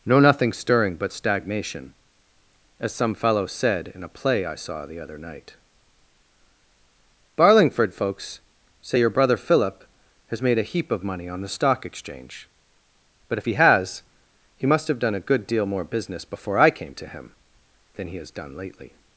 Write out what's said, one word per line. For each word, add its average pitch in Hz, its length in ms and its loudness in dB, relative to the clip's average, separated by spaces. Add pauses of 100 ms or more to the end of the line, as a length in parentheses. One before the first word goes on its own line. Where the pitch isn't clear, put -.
No 123 160 4
nothing 139 320 6
stirring 107 440 0
but 92 180 -6
stagnation, 95 800 -4 (840)
as 113 120 -4
some 113 220 -2
fellow 107 320 0
said 92 480 -2
in 95 100 -12
a 85 60 -12
play 117 380 -2
I 78 80 -6
saw 76 320 -10
the 80 120 -12
other 76 180 -12
night. 78 400 -14 (1800)
Barlingford 170 560 6
folks - 460 -6 (420)
say - 180 -2
your 117 120 4
brother 127 260 4
Philip 110 480 0 (440)
has 113 140 -6
made 123 160 2
a 104 120 -2
heap 170 220 -4
of 95 120 -2
money 90 240 -6
on 90 140 -8
the 98 80 -8
Stock - 340 0
Exchange; - 640 -14 (800)
but 113 100 -2
if 104 100 -4
he 113 80 0
has, 110 500 4 (520)
he 135 120 -2
must 156 200 2
have 127 120 -2
done 110 160 0
a 90 140 -8
good 123 180 2
deal 110 180 0
more 98 180 -4
business 95 420 -6
before 101 340 -4
I 156 100 8
came 71 240 -8
to 73 140 -14
him 71 240 -16 (640)
than 92 120 -8
he 90 100 -10
has 76 120 -12
done 71 260 -12
lately. - 420 -14 (180)